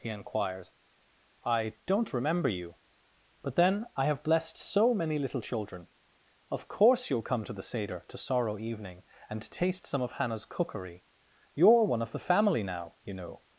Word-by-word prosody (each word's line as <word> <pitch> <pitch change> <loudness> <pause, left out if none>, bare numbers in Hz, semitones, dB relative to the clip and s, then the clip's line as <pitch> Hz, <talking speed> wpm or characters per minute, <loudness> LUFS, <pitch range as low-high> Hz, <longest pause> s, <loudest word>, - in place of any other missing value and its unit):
he 115 - -6
inquired. 95 -3 -4 0.8
"I 110 -2 0
don't 200 +2 +1
remember 155 +8 +1
you. 90 -4 -5 0.7
But 135 -2 -6
then 190 +5 +4
I 135 - +1
have 150 0 0
blessed 160 0 +2
so 225 +5 +5
many 160 -7 0
little 135 -3 -2
children. 105 -7 -6 0.6
Of - - -5
course 245 +2 +5
you'll 120 -4 +1
come 120 -3 -2
to - - -7
the 95 - -8
Seder 100 -7 -4
to - - -10
sorrow 120 -6 0
evening 105 -5 -8 0.3
and 105 0 -5
taste 185 +1 -1
some 140 - 0
of 125 - -3
Hannah's 110 -3 -2
cookery. 90 - -5 0.5
You're 225 +8 +8
one 120 - +1
of 115 0 -4
the - - -5
family 180 - +3
now, 85 -3 -6
you 100 - -8
know." 90 -2 -10
120 Hz, 170 wpm, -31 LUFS, 105-175 Hz, 0.8 s, You're